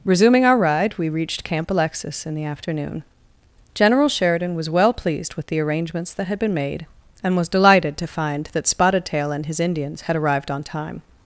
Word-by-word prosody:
Resuming 225 Hz, +6 st, +6 dB
our 255 Hz, 0 st, +7 dB
ride 190 Hz, +2 st, +1 dB
we 165 Hz, -3 st, -2 dB
reached 160 Hz, 0 st, -4 dB
Camp 160 Hz, -1 st, -4 dB
Alexis 160 Hz, -5 st, -2 dB
in 155 Hz, -, -7 dB
the 155 Hz, 0 st, -6 dB
afternoon. 150 Hz, +1 st, -7 dB, 0.7 s
General 250 Hz, +8 st, +5 dB
Sheridan 175 Hz, -7 st, 0 dB
was 160 Hz, -1 st, -5 dB
well 185 Hz, +8 st, +4 dB
pleased 165 Hz, -6 st, -5 dB
with 160 Hz, -, -9 dB
the 160 Hz, -, -2 dB
arrangements 165 Hz, +3 st, -3 dB
that -, -, -5 dB
had 205 Hz, +1 st, -5 dB
been 215 Hz, -4 st, -1 dB
made 145 Hz, +2 st, -5 dB, 0.4 s
and 185 Hz, -1 st, +1 dB
was 175 Hz, -2 st, 0 dB
delighted 190 Hz, -5 st, +5 dB
to 170 Hz, -, -5 dB
find 155 Hz, -1 st, -5 dB
that 160 Hz, -, -3 dB
Spotted 185 Hz, 0 st, +3 dB
Tail 145 Hz, -1 st, -3 dB
and 145 Hz, +1 st, -5 dB
his 160 Hz, +1 st, -6 dB
Indians 160 Hz, -4 st, -3 dB
had 165 Hz, -, -2 dB
arrived 145 Hz, -3 st, -1 dB
on 140 Hz, +1 st, -5 dB
time. 155 Hz, +1 st, -9 dB
165 Hz, 195 wpm, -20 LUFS, 155-185 Hz, 0.7 s, our